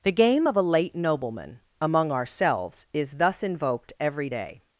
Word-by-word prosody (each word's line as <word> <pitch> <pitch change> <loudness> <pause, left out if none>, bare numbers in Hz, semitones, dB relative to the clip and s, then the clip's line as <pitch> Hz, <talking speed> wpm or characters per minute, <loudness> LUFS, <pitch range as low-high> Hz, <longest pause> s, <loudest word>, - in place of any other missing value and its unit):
The 195 +3 +5
game 275 +7 +4
of 290 - +1
a 195 - +5
late 170 -1 +1
nobleman 130 -8 -4 0.2
among 160 -1 +2
ourselves 125 -1 0
is 145 -1 -2
thus 175 +6 +2
invoked 155 - -3
every 150 -1 -3
day. 120 -3 -8
155 Hz, 165 wpm, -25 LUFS, 140-180 Hz, 0.2 s, The